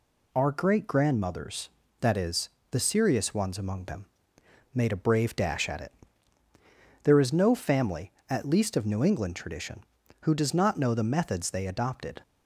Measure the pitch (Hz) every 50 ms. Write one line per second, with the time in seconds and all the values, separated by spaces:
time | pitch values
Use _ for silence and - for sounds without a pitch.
0 | _ _ _ _ _ _ _ 131 135 143 143 - - 185 208 214 - - - 139
1 | 143 151 135 110 98 90 85 82 73 - - - - - _ _ _ _ _ _
2 | - 117 101 101 90 85 85 - - - _ _ _ _ - 127 - - - 208
3 | 226 208 139 107 - - - 107 98 95 90 101 98 95 95 92 92 - 87 101
4 | 98 _ _ _ _ _ _ _ _ _ - _ _ _ - 123 120 113 104 90
5 | _ 113 113 113 117 113 - - 98 82 71 - - - - - - - _ _
6 | - _ _ _ _ _ _ _ _ _ _ _ _ _ _ _ - - _ _
7 | _ 147 147 143 139 120 143 170 190 220 247 - - - 139 135 131 101 87 73
8 | 95 - _ _ _ - 135 123 - 139 151 202 220 - - 139 104 107 104 107
9 | 127 190 214 - 101 90 87 - - - 82 78 - - - - - _ _ _
10 | _ _ - _ - 160 156 147 151 135 160 170 190 214 - 160 139 123 117 117
11 | 110 113 127 165 170 - 98 87 85 - - 95 95 92 92 - 117 131 127 -
12 | - 71 - - - _ _ _ _